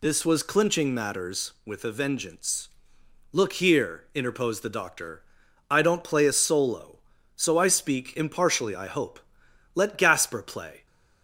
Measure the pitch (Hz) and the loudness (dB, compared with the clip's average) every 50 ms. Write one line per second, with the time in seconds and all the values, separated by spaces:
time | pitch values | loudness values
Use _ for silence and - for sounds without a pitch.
0 | - 156 147 - - 165 160 143 - - - 196 214 202 - 170 151 139 127 120 | 0 0 0 0 2 2 2 2 0 0 2 2 2 2 2 0 0 0 -2 -2
1 | 107 104 98 95 90 90 98 - - - _ _ _ 107 104 - - 117 104 120 | -4 -6 -6 -6 -8 -8 -6 -8 -8 -8 _ _ _ -12 -10 -6 -8 -8 -4 -4
2 | 143 139 139 120 101 90 82 - - - - - - - - - _ _ - - | -2 -2 -2 -4 -6 -12 -14 -10 -8 -6 -6 -6 -8 -14 -20 -20 _ _ -20 -20
3 | - - - - _ - - 170 196 185 - - 175 185 160 143 110 87 80 78 | -20 -20 -20 -20 _ -4 0 0 0 0 0 0 4 4 6 4 4 0 -6 -14
4 | - _ _ 151 127 123 117 - 127 120 110 - - 117 98 113 95 87 - - | -20 _ _ -6 -4 -4 -4 -2 -2 -2 -2 -4 -8 -8 -8 -8 -10 -10 -12 -14
5 | 85 82 80 - _ _ _ _ _ _ _ _ _ _ 143 151 151 170 175 170 | -14 -14 -14 -16 _ _ _ _ _ _ _ _ _ _ 2 4 4 4 2 0
6 | - - 160 147 147 143 127 - - - 160 147 139 123 104 82 73 - - _ | -4 -2 2 4 4 4 4 2 2 2 2 2 2 2 -2 -6 -10 -18 -20 _
7 | _ _ _ _ _ _ _ - - 170 160 170 185 190 - - - 156 139 127 | _ _ _ _ _ _ _ -4 0 2 2 4 4 4 2 0 0 -2 -2 -2
8 | 127 - - 143 156 151 - 170 180 165 - - 135 107 95 92 95 92 - 147 | -4 -8 -6 -4 -4 -4 0 0 2 2 2 0 -2 -6 -6 -8 -10 -8 -6 -6
9 | 117 - - - _ _ _ _ _ _ _ _ _ _ _ 170 196 208 208 - | -6 -6 -10 -20 _ _ _ _ _ _ _ _ _ _ _ 0 0 0 2 4
10 | 185 165 - - - - - 107 - - - - 85 78 71 - _ _ _ _ | 6 6 6 4 2 -2 -4 -10 -10 -10 -12 -12 -12 -14 -18 -20 _ _ _ _
11 | _ _ _ _ | _ _ _ _